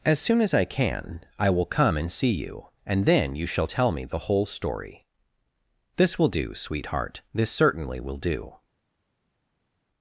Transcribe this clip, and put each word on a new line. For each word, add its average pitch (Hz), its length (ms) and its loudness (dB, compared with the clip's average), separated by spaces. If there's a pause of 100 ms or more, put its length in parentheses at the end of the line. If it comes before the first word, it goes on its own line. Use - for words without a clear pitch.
As 151 160 4
soon 233 220 4
as 214 120 2
I 104 120 4
can 82 560 -4 (160)
I 101 140 2
will 87 140 2
come 113 300 2
and 80 160 -2
see 127 200 2
you, 67 380 -8 (180)
and 98 180 0
then 104 300 2
you 80 100 -4
shall 85 220 -2
tell 123 260 0
me 67 140 -6
the 85 140 -6
whole 101 260 0
story. 52 600 -8 (920)
This 180 200 4
will 156 120 4
do, 64 260 -2
sweetheart; - 680 -4 (120)
this 113 180 2
certainly 73 480 0
will 67 160 -6
do. 67 440 -4 (1400)